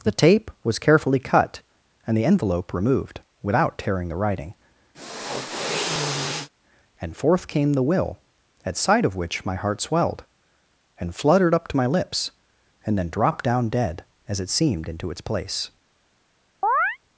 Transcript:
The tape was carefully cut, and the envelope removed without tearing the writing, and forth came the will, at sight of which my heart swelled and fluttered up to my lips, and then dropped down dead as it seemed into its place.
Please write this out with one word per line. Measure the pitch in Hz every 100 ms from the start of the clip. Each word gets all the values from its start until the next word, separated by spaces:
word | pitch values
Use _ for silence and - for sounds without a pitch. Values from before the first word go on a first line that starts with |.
The | 113
tape | - 156 214 - -
was | 113 -
carefully | - 151 - 135
cut, | - 165 - - _ _ _ _ -
and | 110
the |
envelope | 117 196 101 87 -
removed | 90 107 120 - - _ _
without | 101 110 - -
tearing | - 95 87
the |
writing, | 82 104 87 76 - _ _ _ - - - - - - - - 139 - 156 147 143 143 151 143 _ _ _ _ _
and | 85 82
forth | 139 180 -
came | 156 143
the | 139
will, | 131 180 85 - _ _ _ _
at | 92 90
sight | - 226
of | 151
which | 92 85 -
my | 98
heart | 92 101 104
swelled | - 165 135 - - _ _ _ _ _ _ -
and | 87
fluttered | - 143 185 175
up | 165 -
to | 139
my | 123
lips, | 175 - - - _ _ _ _ _
and | - 104
then | 85
dropped | 98 131 160
down | 127 123 117
dead | 123 110 80 - _ -
as | 101
it | 92
seemed | - 160 85 80
into | 80 90
its | -
place. | - 104 - - - _ _ _ _ _ _ _ _ _ 415 554 740 1017 _